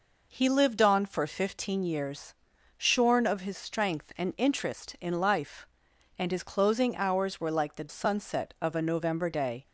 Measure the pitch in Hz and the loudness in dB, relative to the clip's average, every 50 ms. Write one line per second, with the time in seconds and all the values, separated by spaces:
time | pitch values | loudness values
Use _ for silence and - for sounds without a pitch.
0 | _ _ _ _ _ _ - - 262 262 262 269 277 262 226 202 220 202 196 196 | _ _ _ _ _ _ -2 0 2 2 6 6 4 4 6 4 6 6 6 4
1 | 202 196 - - 147 156 - - 190 196 - - - - 196 196 185 175 160 151 | 2 -2 -2 -2 -2 -2 -2 -4 -4 -4 -4 -8 -6 -4 -2 -2 -2 -2 -2 -2
2 | 143 139 143 - - - - _ _ _ _ _ _ _ _ _ - - - 254 | -2 -4 -6 -10 -14 -18 -20 _ _ _ _ _ _ _ _ _ 0 2 4 4
3 | 240 240 240 247 240 196 202 190 180 202 190 - - - - 220 214 196 165 147 | 4 4 4 4 4 2 0 -2 -4 -8 -8 -8 -10 -8 -2 -2 0 0 -2 -4
4 | - - - - 175 185 - - 233 285 269 - - 151 117 - - - - _ | -6 -10 -6 -4 -4 -4 0 2 2 2 2 0 -2 -4 -6 -6 -12 -16 -14 _
5 | - 175 175 170 185 202 208 170 143 - - - - _ _ _ _ _ _ _ | -6 -4 -2 0 2 2 2 0 -2 -6 -12 -18 -20 _ _ _ _ _ _ _
6 | _ _ _ - 185 175 185 175 - - - 202 196 208 220 226 254 247 202 - | _ _ _ -6 -2 -2 -2 -4 -4 -4 0 2 4 4 4 2 0 0 0 0
7 | 196 190 185 190 196 196 - - 165 160 160 160 151 151 - - 151 147 - - | 0 0 2 0 0 -2 -4 -4 -4 0 0 0 0 -2 -4 -10 -10 -10 -8 -2
8 | - 214 202 208 - - - 139 104 - - _ - 165 151 165 160 165 165 165 | 0 0 0 0 -4 -4 -4 -4 -4 -6 -6 _ -4 -2 0 0 0 0 0 0
9 | 160 165 160 165 175 170 160 151 139 127 117 123 - _ | 0 0 0 0 -2 -2 0 -2 -2 -2 -4 -8 -10 _